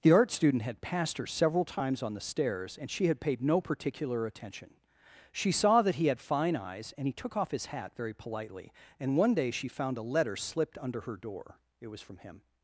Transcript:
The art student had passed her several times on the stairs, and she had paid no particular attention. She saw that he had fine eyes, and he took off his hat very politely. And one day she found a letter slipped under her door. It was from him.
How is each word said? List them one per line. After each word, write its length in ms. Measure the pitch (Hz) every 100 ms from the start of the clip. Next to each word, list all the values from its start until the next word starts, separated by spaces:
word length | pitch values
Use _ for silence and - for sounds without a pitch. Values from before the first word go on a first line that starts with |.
The 100 | 165
art 200 | 180 240
student 320 | - 156 127
had 180 | 117 104
passed 360 | - 180 160 -
her 100 | 113
several 360 | - 160 170
times 380 | 175 - 135 131
on 140 | 113
the 60 | 104
stairs, 560 | - - 135 92 92 -
and 120 | 131
she 160 | -
had 140 | 180 151
paid 220 | 156 120
no 200 | 135 175
particular 680 | - 156 143 - 143 120 113
attention. 460 | - 107 - - _ _ _ - - -
She 200 | - 202
saw 300 | - 208 233
that 140 | 202 135
he 120 | 160
had 120 | 127
fine 360 | - 143 165 147
eyes, 380 | 92 95 110 -
and 80 | 139
he 80 |
took 220 | - 240 214
off 160 | 185
his 140 | 135 -
hat 300 | 139 95 -
very 180 | 113
politely. 580 | 107 117 110 110 95 87 - - _
And 180 | 135 139
one 160 | 226
day 180 | 202 127
she 160 | - 131
found 300 | - 135 123
a 40 |
letter 340 | 113 151 131 98
slipped 420 | - - 156 -
under 240 | 135 117
her 160 | 131 101
door. 420 | 113 95 - - _ _
It 60 | 117
was 140 | 107
from 160 | - 95
him. 240 | 101 82 _ _